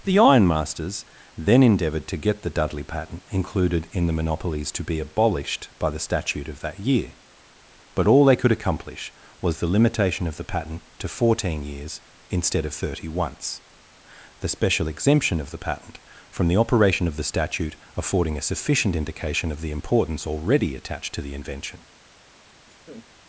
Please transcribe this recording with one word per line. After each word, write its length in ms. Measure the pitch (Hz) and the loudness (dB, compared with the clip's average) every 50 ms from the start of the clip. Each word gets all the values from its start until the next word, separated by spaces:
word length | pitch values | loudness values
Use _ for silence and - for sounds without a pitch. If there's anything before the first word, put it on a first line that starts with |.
| - | 0
The 120 | 101 92 | 2 4
ironmasters 880 | 196 113 135 139 123 98 87 80 78 76 - - - 78 90 98 - - - - - - - - | 6 8 8 8 8 6 6 4 2 -2 -4 -6 -6 -6 -6 -6 -10 -14 -16 -20 -20 -20 -18 -12
then 240 | - 80 95 113 131 | -2 2 4 6 8
endeavoured 460 | 135 120 104 87 90 78 73 78 73 | 8 8 6 4 2 0 -2 -2 -4
to 100 | - - | -4 -8
get 240 | 78 76 104 104 - | -2 -2 -2 -2 -2
the 80 | - 85 | -6 -4
Dudley 320 | 78 85 78 76 76 71 | 0 0 -2 0 -2 -8
patent 400 | 71 - 82 80 80 - - 85 - - | -8 -6 -8 -8 -8 -8 -12 -14 -10 -4
included 580 | 101 95 87 - - 98 92 87 87 82 80 - | -4 -4 -2 0 0 2 2 2 2 0 -2 -2
in 160 | - 95 85 | -2 0 0
the 60 | 82 80 | 2 0
monopolies 580 | 80 80 80 78 - - 87 78 76 73 - | 0 0 -2 -2 -2 -2 -4 -4 -4 -6 -6
to 120 | - - 80 | -6 -6 -4
be 160 | - 82 78 | -4 -2 -4
abolished 720 | 76 73 - 104 110 113 90 73 71 - - - - - - | -4 -4 0 2 2 2 2 0 -4 -6 -8 -10 -10 -18 -8
by 140 | _ - 78 | _ -2 -2
the 80 | 73 78 | -2 -2
statute 480 | - - 90 78 76 - - 73 69 | -4 -2 -2 -2 -2 -4 -6 -6 -8
of 140 | 78 73 - | -8 -10 -8
that 180 | - 78 76 - | -10 -10 -10 -6
year; 340 | 98 127 139 107 65 64 - - - - - - - - _ - - - - - - _ - | -2 0 0 0 0 -4 -12 -20 -20 -20 -20 -20 -20 -20 _ -20 -20 -20 -20 -20 -20 _ -2
but 140 | 92 87 | 0 4
all 180 | 98 120 143 143 | 6 6 8 8
they 100 | 135 127 | 6 6
could 160 | 120 - 117 | 6 4 2
accomplish 640 | 113 - - 101 82 78 - - - - - - - - - - - - | 2 2 0 -2 -2 -2 -6 -14 -14 -14 -14 -16 -16 -20 -20 -20 -12 -2
was 180 | - 90 80 - | -2 -2 0 0
the 100 | - 82 | 0 2
limitation 560 | 92 107 117 113 - - 104 92 - - 92 | 4 4 4 4 2 2 0 0 0 -2 -4
of 120 | 82 76 | -4 -4
the 60 | - 73 | -6 -8
patent 380 | - - 85 80 78 80 82 - - - | -4 -4 -4 -4 -6 -10 -10 -12 -16 -14
to 100 | _ - | _ -10
fourteen 540 | 92 - - 120 117 113 113 - 92 80 76 | -10 -2 2 2 2 4 2 0 -2 -2 -4
years 400 | 71 73 71 69 71 78 - - - _ - - - _ | -6 -8 -8 -10 -10 -10 -12 -14 -18 _ -20 -20 -8 _
instead 360 | - 90 85 - - 87 76 | -2 -2 -2 0 0 0 -2
of 80 | 76 - | -2 -4
thirty 360 | - - 78 69 - - 80 | -4 -6 -6 -6 -6 -8 -6
once; 520 | 78 87 85 69 65 - - - - - _ _ - - _ _ - - - - - - - - - - | -4 -2 -4 -4 -6 -10 -10 -10 -10 -12 _ _ -20 -20 _ _ -20 -20 -20 -20 -20 -20 -20 -20 -12 -6
the 80 | - | -6
special 400 | 85 - - 110 95 - - 80 | -6 -2 0 0 0 2 0 -2
exemption 540 | 78 76 - - 139 147 147 - - 95 80 | -2 -4 0 2 4 4 4 2 0 -2 -2
of 100 | 71 69 | -4 -6
the 80 | - - | -12 -8
patent 400 | - 82 73 71 - - - - - - - - - - | -6 -6 -6 -6 -10 -20 -20 -20 -20 -20 -20 -20 -20 -14
from 160 | - - 90 | -2 0 2
the 80 | 82 85 | 4 4
operation 540 | 101 113 - 127 113 107 98 90 - 90 85 | 4 4 4 4 6 6 4 4 2 -2 -2
of 80 | 76 | -2
the 120 | 76 73 - | -4 -6 -4
statute 460 | - - 78 78 - - 85 76 - - - - - | -2 -2 -2 -2 -2 -4 -4 -6 -6 -12 -20 -10 -8
affording 400 | - - - - 92 85 80 76 | -8 -4 0 0 0 0 0 -2
a 120 | 71 - - | -4 -4 -4
sufficient 460 | 90 - - - 147 - - 104 82 | -6 -4 0 0 0 2 2 0 0
indication 560 | 80 78 - 78 - - 76 73 - - 80 | 0 -2 -4 -6 -6 -6 -4 -4 -2 -2 -4
of 80 | 76 71 | -4 -4
the 120 | 82 78 | -6 -4
importance 540 | 76 76 - - 123 117 - 78 80 76 - | -4 -6 -2 2 2 2 2 0 -4 -6 -4
already 520 | 78 76 78 78 90 131 147 104 78 67 | -4 -4 -4 0 2 2 2 2 0 -4
attached 360 | 62 - - 76 69 - - - | -8 -8 -8 -8 -8 -8 -8 -8
to 80 | - | -8
the 120 | 73 69 69 | -8 -6 -8
invention. 480 | 71 - 71 69 69 - - - - - - - _ _ _ - _ _ _ - - - _ _ - _ - - - - 165 139 - - _ - - _ | -8 -8 -8 -10 -10 -10 -14 -14 -16 -20 -20 -20 _ _ _ -20 _ _ _ -20 -20 -20 _ _ -20 _ -20 -20 -20 -20 -20 -20 -20 -20 _ -20 -20 _